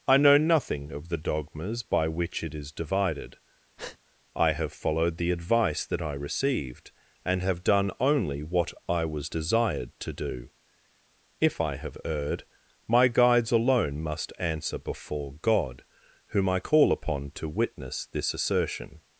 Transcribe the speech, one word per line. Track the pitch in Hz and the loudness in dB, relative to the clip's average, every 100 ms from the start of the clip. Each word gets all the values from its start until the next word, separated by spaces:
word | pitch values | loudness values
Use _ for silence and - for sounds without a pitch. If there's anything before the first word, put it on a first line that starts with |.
| - | 4
I | 139 | 6
know | 147 147 | 8 6
nothing | 156 160 - 73 71 | 6 2 2 -6 -4
of | 73 82 | -8 -4
the | 82 | -4
dogmas | 80 78 71 76 90 117 | 0 -2 -4 -8 -6 -6
by | - 87 80 | 0 2 2
which | 80 85 - | 0 -2 -4
it | 82 | -6
is | 76 71 | -6 -8
divided; | - 78 95 95 71 60 - _ _ _ - - - _ _ _ | -8 -2 0 0 -2 -8 -14 _ _ _ -14 -14 -14 _ _ _
I | - 82 | 0 0
have | 76 78 | 2 -4
followed | - - 80 85 82 | -2 -2 2 0 0
the | 85 | -2
advice | 87 85 117 95 76 - | -2 2 2 2 -2 -4
that | 85 | -4
I | 82 | -2
received, | 71 71 - 139 117 65 60 - _ _ _ 90 | -4 -6 -2 -2 -2 -4 -10 -20 _ _ _ -2
and | 92 | 0
have | 92 90 | 0 0
done | 107 101 98 - | 2 2 2 0
only | 131 147 85 71 | 2 2 0 -2
what | 76 87 85 - - | 0 0 0 -6 -2
I | 85 | 0
was | 82 76 | 0 -4
desired | 71 82 78 110 113 71 60 _ | -4 -4 0 0 2 -2 -6 _
to | - | -10
do. | 73 73 64 62 _ _ _ _ _ _ _ _ _ | -6 -6 -6 -10 _ _ _ _ _ _ _ _ _
If | 160 - | -2 0
I | 78 69 | -2 -2
have | 73 - | -6 -6
erred, | 82 76 71 85 - _ _ _ - | -4 -2 -2 -4 -8 _ _ _ 0
my | 117 127 | 2 4
guides | 117 123 120 117 | 4 4 4 2
alone | 117 120 127 78 71 | 2 4 2 0 -2
must | 80 76 - - | -4 -4 -8 -4
answer | 87 78 - 71 | -4 -2 -4 -6
before | - - - 76 71 71 | -4 -6 -4 -4 -4 -4
God, | 113 107 67 62 - _ _ _ _ | 2 2 0 -8 -18 _ _ _ _
whom | 104 95 | 0 2
I | 92 | 0
call | - 156 123 | 4 6 6
upon | 80 - 71 71 | 4 0 -2 -4
to | - 78 | -6 -6
witness | 82 117 - 65 - | -2 -2 -4 -10 -10
this | - 73 - | -6 -6 -4
assertion." | - - 95 82 - 50 78 _ | -6 -2 0 0 -4 -12 -16 _